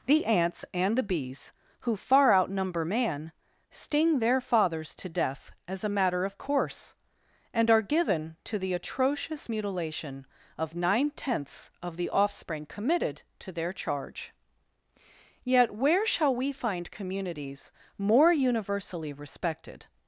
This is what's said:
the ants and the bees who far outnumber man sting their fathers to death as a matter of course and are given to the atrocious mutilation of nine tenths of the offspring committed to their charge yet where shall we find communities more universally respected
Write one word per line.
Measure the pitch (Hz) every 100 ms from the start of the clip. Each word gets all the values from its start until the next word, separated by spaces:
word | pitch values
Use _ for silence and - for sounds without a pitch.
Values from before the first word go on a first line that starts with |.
the | - 294
ants | - 196 170 - -
and | 180 185 226
the |
bees | 202 175 127 131 - _ _ _
who | -
far | 208 - 269 269
outnumber | 190 - 196 190 170
man | 160 220 233 143 160 _ _ _ _
sting | - - 294 330 285
their | 220 254
fathers | - 233 185 160 156
to | - 180
death | 170 143 139 - - -
as | 190
a | 208
matter | 202 185 180
of | 190 -
course | - 285 160 - - _ _ _ _ _ _
and | - 226
are | 226
given | 202 311 294 160 160 160
to | - 202
the | 185
atrocious | 180 - - 262 294 - 302 -
mutilation | 220 202 185 160 - 151 135 135 _ _ -
of | 160
nine | 170 175 220 294
tenths | - - 185 143 - - _
of | 180 165
the | 175
offspring | - 202 - - 151
committed | 156 - 226 339 170 143 _ _
to | -
their | 165 170
charge | 190 - 143 131 - - _ _ _ _ _ _ _ _ - _ _
yet | 247 254 240
where | 214 277 359 427
shall | - 294
we | 247 269
find | 269 233 180 175
communities | - 190 190 190 156 139 139 - _ - -
more | 196 233 330
universally | 320 254 233 202 202 - 170 156
respected | 143 147 - 170 156 - 67 - _